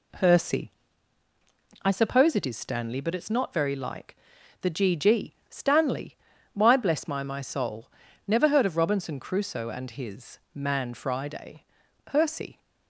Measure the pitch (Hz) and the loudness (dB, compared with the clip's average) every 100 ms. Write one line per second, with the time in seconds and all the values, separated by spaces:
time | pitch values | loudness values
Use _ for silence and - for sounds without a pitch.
0 | _ - 185 175 - 127 113 _ _ _ | _ 0 6 6 4 -6 -6 _ _ _
1 | _ _ _ _ _ _ _ - 196 190 | _ _ _ _ _ _ _ -4 -4 0
2 | 220 254 320 220 135 117 - 120 117 127 | 2 4 4 2 -4 -8 -6 -4 -4 -4
3 | 147 175 - 226 - 165 143 139 131 - | -4 -6 -4 -4 -2 -2 -2 -2 -6 -8
4 | - _ _ _ - _ 185 160 196 165 | -16 _ _ _ -20 _ -4 2 2 4
5 | 202 226 - _ _ - - 302 311 139 | 2 2 -2 _ _ -6 2 2 2 -2
6 | - _ _ _ _ 196 220 262 208 156 | -6 _ _ _ _ 2 4 4 2 -2
7 | - 139 139 139 139 143 120 110 - _ | -2 -6 -4 -8 -6 -4 -4 -4 -14 _
8 | - _ - 226 294 285 202 160 165 202 | -20 _ -2 2 4 4 4 2 2 0
9 | - 139 - 190 202 123 113 123 127 131 | -2 -8 -2 -4 -2 -6 -4 -6 -8 -6
10 | 117 104 - - _ 143 143 139 123 120 | -8 -8 -16 -20 _ -6 -2 -2 -4 -6
11 | 139 127 143 - - 156 _ _ _ _ | -4 -4 -6 -10 -14 -18 _ _ _ _
12 | - 285 320 - - - _ _ | -2 0 0 -2 -10 -12 _ _